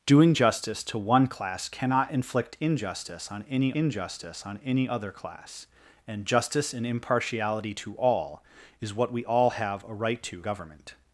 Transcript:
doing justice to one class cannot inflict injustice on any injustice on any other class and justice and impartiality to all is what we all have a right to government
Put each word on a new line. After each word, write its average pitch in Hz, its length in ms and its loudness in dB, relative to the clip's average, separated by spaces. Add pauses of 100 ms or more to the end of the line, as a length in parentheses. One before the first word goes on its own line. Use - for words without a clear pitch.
doing 156 260 10
justice 113 520 2
to - 140 -6
one 123 300 6
class 92 400 -6
cannot 131 440 0
inflict 127 500 -2
injustice 104 680 -4
on 104 200 -10
any 131 260 0
injustice 101 680 -4
on 101 200 -8
any 131 240 0
other 107 240 -4
class - 560 -16 (400)
and 104 180 -8
justice - 480 0
and 117 100 -4
impartiality 110 880 -2
to 101 200 -10
all 87 480 0 (380)
is 104 140 -6
what 120 180 0
we 120 120 -4
all 120 260 4
have 101 340 -4
a 113 100 -12
right 113 300 -2
to 90 180 -12
government 85 540 -8 (180)